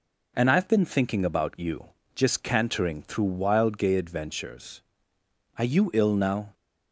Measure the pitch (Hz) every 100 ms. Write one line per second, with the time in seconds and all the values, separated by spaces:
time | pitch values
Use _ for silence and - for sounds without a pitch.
0 | _ _ _ - 123 147 185 220 175 -
1 | 123 104 90 80 76 - 85 76 - _
2 | _ - 131 - - 120 117 - 87 76
3 | - - 98 90 95 107 113 104 98 95
4 | 85 85 78 - 65 62 - - _ _
5 | _ _ _ _ _ - 120 156 208 110
6 | 107 101 95 101 104 _ _ _ _